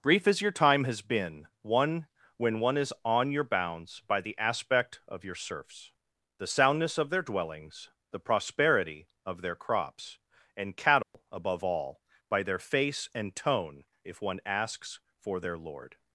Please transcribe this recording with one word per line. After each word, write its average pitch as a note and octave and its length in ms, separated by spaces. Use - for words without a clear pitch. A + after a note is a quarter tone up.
Brief F3+ 260
as G3+ 140
your G3+ 100
time C#3+ 340
has A#2+ 160
been, E2+ 440
one D3 460
when A2+ 220
one B2 160
is C#3+ 160
on A#2+ 260
your C#3+ 120
bounds F2 640
by G2+ 120
the G2 160
aspect A#2 720
of F2+ 160
your F#2 120
serfs, - 560
the F3+ 80
soundness D3 500
of D3 140
their F#3 100
dwellings, D#2+ 680
the G2 80
prosperity G2+ 880
of F2 160
their F2 120
crops - 600
and G2 180
cattle - 460
above F2+ 320
all, D#2 360
by G2+ 100
their F#2 160
face C#3+ 560
and G#2+ 220
tone E2 480
if - 200
one F#2+ 200
asks - 560
for F#2+ 200
their F2 180
lord." D2 400